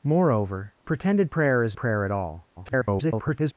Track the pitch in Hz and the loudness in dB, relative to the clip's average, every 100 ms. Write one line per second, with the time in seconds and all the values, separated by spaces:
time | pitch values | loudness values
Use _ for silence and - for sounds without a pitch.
0 | 143 165 175 113 98 95 101 _ - 160 | 2 2 4 2 0 -6 -10 _ -6 -2
1 | 190 202 180 160 143 123 117 98 120 104 | 2 2 2 2 2 4 0 -2 0 0
2 | 98 101 87 82 - - 95 131 117 98 | 0 -2 -4 -10 -18 -20 -4 -2 0 0
3 | 156 113 156 143 156 | 0 -2 -4 -2 -2